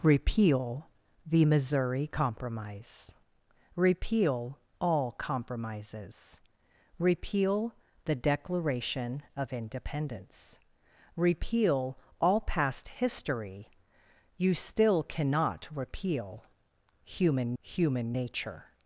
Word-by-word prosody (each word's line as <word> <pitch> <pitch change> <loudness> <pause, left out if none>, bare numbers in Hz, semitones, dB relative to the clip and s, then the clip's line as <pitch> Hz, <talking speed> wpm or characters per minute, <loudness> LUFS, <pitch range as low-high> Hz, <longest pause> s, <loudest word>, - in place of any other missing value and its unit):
Repeal 145 - +4 0.4
the 165 -1 +7
Missouri 140 -2 +3
Compromise, 115 -7 -4 0.6
repeal 175 - +2 0.2
all 155 -8 +2
compromises, 110 -5 -6 0.6
repeal 200 +5 +2 0.3
the 155 -2 +1
Declaration 145 -3 -1
of 135 -3 -4
Independence, 125 -1 -5 0.6
repeal 175 - +2 0.2
all 185 +5 +6
past 145 - -1
history, 115 - -3 0.6
you 185 +1 +3
still 200 0 +4
cannot 155 +1 0
repeal 140 - -5 0.6
human 130 -9 +1
human 130 -10 0
nature. 125 -1 -4
140 Hz, 75 wpm, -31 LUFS, 120-175 Hz, 0.6 s, the